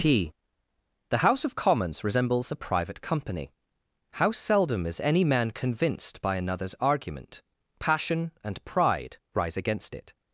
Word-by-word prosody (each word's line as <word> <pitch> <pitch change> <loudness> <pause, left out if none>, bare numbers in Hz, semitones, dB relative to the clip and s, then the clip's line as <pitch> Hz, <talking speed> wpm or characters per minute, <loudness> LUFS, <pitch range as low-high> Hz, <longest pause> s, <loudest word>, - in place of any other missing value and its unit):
P. 115 - +3 0.8
'The - - +2
House 265 +6 +5
of 290 - -3
Commons 95 - +1
resembles 125 +3 +1
a - - -2
private 90 +3 -3
company. 100 - -4 0.6
How 195 +6 +3
seldom 180 - +2
is 85 - -1
any 160 +6 +3
man 125 -8 +2
convinced 130 +7 -2
by 95 -1 0
another's 95 +1 -3
argument; 135 - -2 0.3
passion 165 +1 +1
and 105 -2 -8
pride - - +1 0.2
rise - - -1
against - - -2
it.' - - -14
125 Hz, 140 wpm, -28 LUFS, -, 0.8 s, House